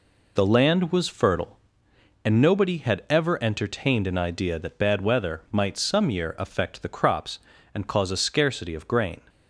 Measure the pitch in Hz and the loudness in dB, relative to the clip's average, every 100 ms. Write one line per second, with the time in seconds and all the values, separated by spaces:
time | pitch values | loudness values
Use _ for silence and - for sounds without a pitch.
0 | _ _ _ - 98 117 143 175 175 180 | _ _ _ 0 4 6 4 2 2 0
1 | 165 - 107 85 82 - _ _ _ _ | -2 0 2 2 -4 -12 _ _ _ _
2 | _ _ 110 110 147 196 185 170 131 98 | _ _ 0 4 4 4 0 -2 -2 -4
3 | - 156 165 175 113 104 104 - 139 120 | 0 0 2 0 -2 -2 -6 -2 0 0
4 | 92 90 87 85 90 82 80 _ 104 101 | 0 -2 -2 -2 -4 -2 -8 _ 0 0
5 | 98 123 90 80 _ 104 101 - - 202 | 0 0 -2 -8 _ -2 -2 -2 -2 0
6 | 196 92 80 - - - 90 - - - | 0 0 -4 -6 -6 -4 -6 -6 -12 0
7 | 143 82 - - _ - _ 107 98 107 | 0 0 -6 -16 _ -20 _ -8 -2 -2
8 | 95 95 - - 147 - 87 80 - 120 | -2 -2 -2 0 0 -2 -10 -10 -2 -2
9 | 95 82 _ _ | -2 -8 _ _